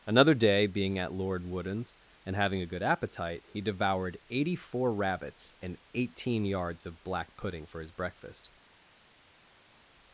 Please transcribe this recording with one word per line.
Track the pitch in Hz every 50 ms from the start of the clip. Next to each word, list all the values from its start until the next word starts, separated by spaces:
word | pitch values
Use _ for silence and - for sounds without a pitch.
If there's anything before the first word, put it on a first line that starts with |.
| -
Another | 107 107 123 139 160 151
day, | 120 113 104 98 101 104
being | 101 92 101 95 95 98
at | 95 90 - -
Lord | 95 95 95 95 90 87
Wootton's, | 90 90 90 87 92 98 113 123 - - - - - - - -
and | 95 95
having | 101 101 98 98 95
a | 90
good | 85 92 90 95
appetite, | 127 170 - - - - - 87 85 85 - - -
he | - 104
devoured | 95 107 98 92 104 95 95 92 92 92 85 - - -
eighty | 113 131 147 175 180
four | 180 - - - 123 127 123 110
rabbits | 101 101 95 92 85 73 71 - - - - - -
and | - 92 85 - - - -
eighteen | 117 127 120 - - - 127 120 110 104
yards | 98 98 92 90 87 85 - -
of | 90 82 - -
black | 90 92 85 82 - -
pudding | - - 101 87 80 78
for | - - 82
his | 80 80
breakfast. | - - 90 87 - - - - - - - - - - - - - - - - - - - - - - - - - - - - - - - - - - - - - - - -